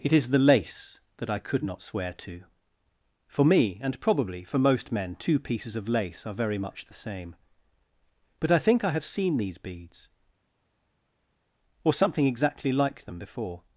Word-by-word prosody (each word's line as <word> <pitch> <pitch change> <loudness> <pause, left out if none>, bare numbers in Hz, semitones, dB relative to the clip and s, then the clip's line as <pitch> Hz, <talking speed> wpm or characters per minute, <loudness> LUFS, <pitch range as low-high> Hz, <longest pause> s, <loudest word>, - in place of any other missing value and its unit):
It 145 - -1
is 150 -6 +5
the 140 +1 +5
lace. 135 - +3 0.2
That - - -7
I - - 0
could - - -3
not - - -6
swear 90 -1 -5
to; 90 0 -13 0.8
for 140 - +2
me 120 - +5
and 135 -1 -3
probably 110 - 0
for 90 - -3
most 135 -1 +3
men 95 -5 -3
two 160 -3 +1
pieces 115 -4 -6
of 110 -2 -6
lace 110 -8 -2
are 110 - -6
very 105 0 -2
much 100 0 -7
the - - -16
same. 90 -4 -9 1.0
But 160 - -1
I 170 - +7
think 225 +7 +3
I 195 - +2
have 160 -2 -2
seen 185 -6 -1
these 95 -5 -4
beads, 85 -2 -14 1.7
or - - +5
something 145 - +2
exactly 135 +2 0
like 140 +1 0
them, 85 - -12
before." 85 0 -9
115 Hz, 175 wpm, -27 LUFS, 95-145 Hz, 1.7 s, I